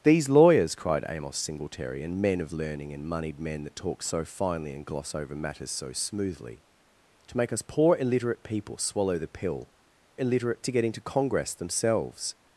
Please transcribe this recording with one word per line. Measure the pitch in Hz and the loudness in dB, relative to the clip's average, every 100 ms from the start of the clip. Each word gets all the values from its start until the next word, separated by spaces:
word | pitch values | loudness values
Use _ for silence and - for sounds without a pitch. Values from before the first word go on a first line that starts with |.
"These | 151 165 135 | 8 6 8
lawyers," | 139 170 143 80 | 10 10 8 4
cried | - 87 76 - | -2 0 0 0
Amos | 80 69 - | -6 -6 -6
Singletary, | - 76 76 - 65 67 | -6 -6 -8 -8 -6 -6
"and | 80 92 | -4 0
men | 101 90 | 2 2
of | 76 | -2
learning | 78 78 73 71 | -4 -4 -6 -8
and | 71 76 | -8 -6
moneyed | 82 80 73 | -4 -4 -6
men | 80 76 | -6 -6
that | 73 | -8
talk | - 90 - | -6 -6 -6
so | - 85 | -4 -4
finely | 80 - 95 82 76 | -6 -4 -2 -2 -6
and | 69 | -10
gloss | 73 76 71 | -6 -8 -6
over | 78 71 | -8 -6
matters | 71 78 71 65 | -6 -6 -8 -10
so | - 65 | -8 -8
smoothly | 64 - 104 98 76 60 57 _ _ _ _ _ _ - | -6 -6 -2 -4 -4 -12 -16 _ _ _ _ _ _ -8
to | 123 | -2
make | 120 | -2
us | 117 | -2
poor | - - 160 | -4 4 4
illiterate | 175 131 123 120 113 | 4 2 2 0 -4
people | - 107 - - | -4 -6 -6 -6
swallow | - 104 95 87 | -4 0 0 0
the | 76 | -4
pill, | - 95 69 64 _ _ _ _ | -6 -4 -4 -8 _ _ _ _
illiterate | - 131 123 120 113 | -4 0 0 0 -4
to | - | 0
get | 123 113 | 0 0
into | 110 | -2
Congress | - 139 139 95 71 | -2 0 2 0 -2
themselves! | - 87 - 113 107 64 - - - _ | -8 -6 0 2 2 -2 -8 -12 -12 _